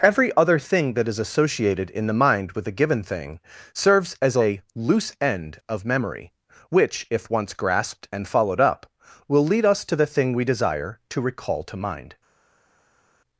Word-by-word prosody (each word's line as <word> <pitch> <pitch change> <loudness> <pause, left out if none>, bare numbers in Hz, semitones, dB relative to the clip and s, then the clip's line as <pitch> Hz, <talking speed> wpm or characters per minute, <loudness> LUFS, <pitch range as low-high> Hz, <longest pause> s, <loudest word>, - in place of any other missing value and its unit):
Every 215 +6 +5
other 165 +1 +6
thing 150 - 0
that 120 -1 0
is 115 -1 -4
associated 110 - 0
in 110 0 -4
the 110 +3 0
mind 100 -10 +3
with 110 - -7
a - - -4
given 145 +1 +1
thing, 80 -3 -9 0.3
serves 195 -3 +3
as 135 -1 +2
a 100 -5 +2
"loose 120 - 0
end" 90 - -2
of 110 -2 -6
memory, 125 +1 -3 0.4
which - - +2
if - - -3
once - - -2
grasped - - -2
and 100 -1 -7
followed - - +1
up - - +2 0.4
will 145 +1 +4
lead 210 +8 +2
us 200 -1 +3
to 170 - -2
the 150 -2 +3
thing 140 -4 0
we 125 +1 0
desire 110 - -2
to 140 - -4
recall 130 0 -4
to - - -12
mind. - - -8
125 Hz, 175 wpm, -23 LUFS, 105-150 Hz, 0.4 s, other